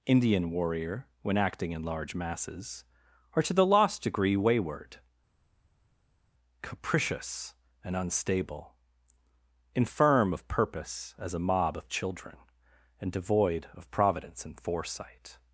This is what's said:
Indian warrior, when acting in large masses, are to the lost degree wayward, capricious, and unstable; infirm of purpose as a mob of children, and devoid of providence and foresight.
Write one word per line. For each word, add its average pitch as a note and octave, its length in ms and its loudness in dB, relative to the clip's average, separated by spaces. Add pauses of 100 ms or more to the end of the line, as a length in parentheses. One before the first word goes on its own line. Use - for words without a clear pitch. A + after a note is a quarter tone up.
Indian A2 440 4
warrior, E2 580 -2 (140)
when G2+ 160 0
acting F#2+ 340 0
in D#2+ 120 -6
large D#2+ 320 -6
masses, E2+ 680 -8 (500)
are D#3+ 100 2
to - 100 -4
the F#3 120 6
lost G3+ 360 4
degree G2+ 340 0
wayward, G2 640 0 (1700)
capricious, - 920 -4 (300)
and F#2 100 -6
unstable; F#2 840 -4 (1000)
infirm B2 580 4
of - 160 -8
purpose - 720 -4
as F2+ 160 -6
a E2+ 40 -2
mob F2 380 0
of - 120 -12
children, - 480 -8 (640)
and F#2+ 100 -4
devoid F#2 600 2
of - 160 -20
providence F#2 560 0
and D#2 140 -12
foresight. - 800 -8 (140)